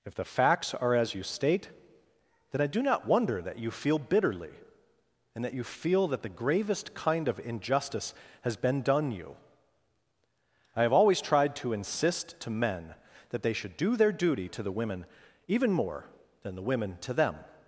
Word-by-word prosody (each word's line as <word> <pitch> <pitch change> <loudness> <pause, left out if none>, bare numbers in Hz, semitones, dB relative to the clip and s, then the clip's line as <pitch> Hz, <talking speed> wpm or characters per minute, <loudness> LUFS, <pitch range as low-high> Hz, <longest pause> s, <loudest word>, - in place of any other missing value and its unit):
If - - -13
the - - -4
facts - - +3
are 125 -1 +2
as 115 -3 +2
you 95 - -8
state, 95 - 0 0.8
then 135 - -1
I 145 - +4
do 185 +11 -1
not 265 -1 +1
wonder 230 -3 +3
that - - -9
you 115 0 -4
feel 150 +6 +1
bitterly 140 - +1 0.9
and 115 +2 -5
that 125 - -4
you 125 -2 -5
feel 185 +9 +1
that 130 -5 -3
the 110 - -6
gravest 175 - -1
kind 160 -2 0
of - - -2
injustice 130 +5 -3 0.3
has 120 -3 -2
been 130 +5 0
done 140 +1 +2
you. 90 -7 -11 1.4
I 115 - +2
have 120 +2 +4
always 195 +1 +7
tried 145 -1 +3
to 125 -5 -3
insist 170 - -2
to 115 - -7
men 95 -9 -2 0.4
that - - -5
they 115 - +1
should 100 -3 -6
do 210 +10 +1
their 215 -1 +6
duty 100 - 0
to 115 - -8
the 100 - -4
women 95 -4 -4 0.4
even 225 +2 +3
more 165 - -2 0.4
than 100 -2 -8
the 95 - -10
women 105 -8 -2
to 125 - -5
them. 130 - +2
130 Hz, 185 wpm, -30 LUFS, 110-165 Hz, 1.4 s, always